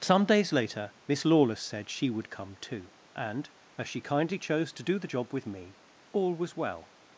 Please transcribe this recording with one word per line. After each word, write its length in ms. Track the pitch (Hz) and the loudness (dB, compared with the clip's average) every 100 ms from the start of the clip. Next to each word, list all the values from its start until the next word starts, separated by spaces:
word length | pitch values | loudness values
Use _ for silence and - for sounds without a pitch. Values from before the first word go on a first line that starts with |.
Some 220 | - 185 | 6 4
days 260 | 202 208 185 | 6 4 4
later 420 | 143 110 - 104 - - | 2 0 -4 -8 -10 -2
Miss 180 | 143 156 | 0 6
Lawless 340 | 160 127 107 | 6 6 2
said 300 | - 107 104 | -6 -8 -8
she 180 | - 135 | -2 -2
would 220 | 110 107 | -2 -6
come 260 | - 98 98 | -12 -12 -14
too, 280 | - 113 90 - - | -10 -10 -12 -20 -14
and, 360 | - 117 117 147 - - - | -8 -6 -6 -8 -16 -16 -10
as 100 | 120 | -8
she 140 | 127 | -8
kindly 380 | - 143 160 190 | -2 0 0 -4
chose 340 | - 156 156 | -2 -2 -2
to 100 | - | -4
do 160 | 131 196 | -2 -2
the 140 | - | -2
job 220 | 127 117 | -4 -4
with 120 | 135 | -6
me, 320 | 110 98 90 - - - - | -6 -10 -12 -18 -20 -20 -4
all 240 | 208 185 165 | 0 0 0
was 180 | 170 | -4
well. 400 | - 131 85 78 _ _ | -4 -4 -6 -12 _ _